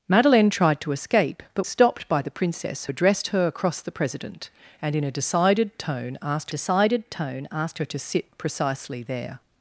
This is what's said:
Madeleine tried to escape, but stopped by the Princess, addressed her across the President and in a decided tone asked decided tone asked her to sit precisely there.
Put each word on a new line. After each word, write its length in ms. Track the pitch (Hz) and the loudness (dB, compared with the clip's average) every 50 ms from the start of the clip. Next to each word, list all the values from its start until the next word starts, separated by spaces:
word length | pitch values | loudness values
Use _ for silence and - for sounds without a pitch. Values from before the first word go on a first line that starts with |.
| _ | _
Madeleine 420 | - 180 214 247 285 262 220 214 208 | 4 4 6 6 8 8 8 6 6
tried 320 | - - 185 160 147 - | 4 4 4 4 4 2
to 100 | - 156 | -2 -4
escape, 520 | 139 143 - - - 220 165 135 - - - _ _ | -4 -4 -2 2 2 2 2 2 -4 -10 -18 _ _
but 140 | - 185 | -6 -4
stopped 400 | - - - 247 240 - - - _ | -4 4 6 4 4 4 -4 -4 _
by 120 | 160 143 | 0 0
the 80 | - 147 | 0 -4
Princess, 560 | _ - 185 170 165 - - - 143 - - | _ -2 -2 -2 -2 -4 -6 -8 -8 -8 -6
addressed 400 | - 135 - 170 190 202 - - | -8 -2 2 2 2 2 2 -4
her 180 | - - 190 180 | -4 0 0 0
across 360 | 165 - - - 175 147 - | 0 0 0 -2 -2 -2 -2
the 100 | - - | -10 -12
President 580 | - - 160 127 - - - - - - - - _ _ - - _ _ | -4 -4 -4 -4 -4 -8 -10 -12 -12 -14 -18 -18 _ _ -20 -20 _ _
and 140 | - 151 147 | -4 -2 -2
in 80 | 151 143 | -2 -2
a 80 | 139 | -2
decided 680 | 127 147 135 - - 175 175 190 202 214 226 202 _ | -4 -4 -4 0 0 4 4 4 4 4 0 -2 _
tone 400 | - - - 139 123 120 123 131 - | -10 -6 -6 -4 -4 -6 -8 -10 -8
asked 300 | - 147 147 151 - - | -4 -4 -4 -4 -4 -6
decided 600 | - 143 - - 185 190 208 214 240 240 220 _ | -8 -6 -2 0 2 4 4 4 2 -2 -4 _
tone 380 | - - 160 131 127 131 143 - | -8 -6 -6 -4 -4 -8 -8 -8
asked 280 | - 156 156 165 - - | -6 -6 -6 -6 -4 -6
her 60 | 156 | -6
to 140 | - - 139 | -6 -6 -10
sit 400 | - - - 170 - _ _ - | -8 -4 -4 -4 -4 _ _ -8
precisely 640 | - 156 - - 156 139 135 - - - 135 123 | -8 -6 -2 -2 -2 -2 -2 -4 -8 -10 -10 -10
there. 380 | 117 113 131 123 123 123 135 131 _ _ _ _ | -8 -6 -6 -6 -6 -8 -12 -14 _ _ _ _